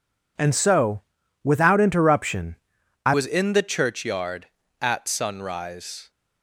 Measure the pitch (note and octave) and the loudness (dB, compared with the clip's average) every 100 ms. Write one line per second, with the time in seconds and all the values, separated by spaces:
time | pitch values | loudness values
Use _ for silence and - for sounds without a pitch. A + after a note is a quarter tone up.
0 | _ _ _ - D3 - G3+ F3+ A2+ G#2 | _ _ _ -2 0 2 2 4 2 -2
1 | _ _ _ _ C3+ D3 E3 G3+ G#3 F3 | _ _ _ _ -2 4 4 6 4 4
2 | D#3+ D3 - G2 E2 E2 _ _ _ _ | 4 2 0 -6 -8 -12 _ _ _ _
3 | C3 C#3+ B2+ F3 G3 G3+ G3 - B2+ - | 0 0 0 -2 2 0 0 -2 -2 -2
4 | A#2 F#2+ F2+ F2+ - _ _ _ B2 A#2 | -6 -4 -4 -8 -14 _ _ _ -4 -2
5 | - - A2 G2 F#2+ F2 F2 F2+ - - | -4 -4 -6 -6 -8 -8 -10 -12 -14 -16
6 | - _ _ _ | -18 _ _ _